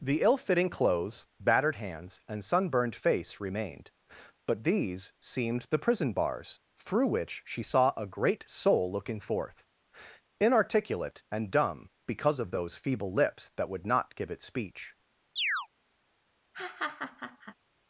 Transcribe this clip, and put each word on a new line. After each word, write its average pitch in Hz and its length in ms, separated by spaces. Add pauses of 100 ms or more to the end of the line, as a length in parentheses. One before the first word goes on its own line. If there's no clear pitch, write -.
The 143 200
ill 233 140
fitting 180 340
clothes, 95 560 (120)
battered 120 360
hands, 90 520
and 104 160
sunburned 131 520
face - 440
remained; 98 520 (560)
but 110 160
these 120 560
seemed 120 500
the 156 80
prison 160 340
bars 73 480 (160)
through 233 300
which 101 400
she - 160
saw 131 380
a 107 80
great 123 420
soul 101 420
looking 104 300
forth, - 500 (680)
inarticulate 208 880
and 107 220
dumb 90 380 (160)
because 139 340
of 95 140
those 87 260
feeble 104 340
lips - 440
that - 140
would 92 180
not 123 260
give 90 160
it 85 100
speech. - 540 (3000)